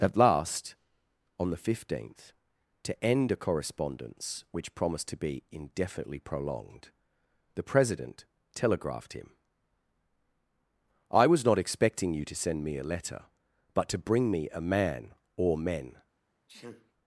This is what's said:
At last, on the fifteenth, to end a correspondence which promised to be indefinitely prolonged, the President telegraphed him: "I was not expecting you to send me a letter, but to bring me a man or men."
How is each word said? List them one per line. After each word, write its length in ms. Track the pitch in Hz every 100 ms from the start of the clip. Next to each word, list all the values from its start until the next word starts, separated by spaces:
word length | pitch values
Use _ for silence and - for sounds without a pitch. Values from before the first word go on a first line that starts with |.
At 160 | 95 98
last, 560 | 123 76 82 - - - _ _ _ _ _ -
on 120 | 90
the 120 | 85
fifteenth, 720 | - 113 - 64 53 - - _ _ _ _ _
to 140 | - -
end 280 | 113 131 127
a 40 |
correspondence 1080 | 98 - 80 - - 73 67 58 - - - -
which 240 | 85 -
promised 340 | - 87 80 -
to 80 | -
be 260 | 78 67 _
indefinitely 680 | 80 71 - 92 - - 71
prolonged, 720 | - 71 71 62 50 - - _ _ _ _ _ _
the 80 | -
President 640 | - 139 123 90 62 - - _ _
telegraphed 580 | - 117 92 73 60 -
him: 200 | - 50 _ _ _ _ _ _ _ _ _ _ _ _ _ _ _ _ _ _
"I 160 | 101 131
was 180 | 165
not 140 | 117 98
expecting 560 | 87 - 110 - 92
you 100 | 78
to 160 | 73 80
send 220 | - 78
me 160 | 76 71
a 100 | 71
letter, 360 | 85 - - - _ _ _ _
but 120 | - -
to 200 | 95 -
bring 220 | 117 123
me 180 | 87 73
a 120 | 82
man 500 | 85 98 92 64 53 - _ -
or 180 | 90
men." 460 | 78 82 80 64 - _ _ _ _ _ - 120 - _ _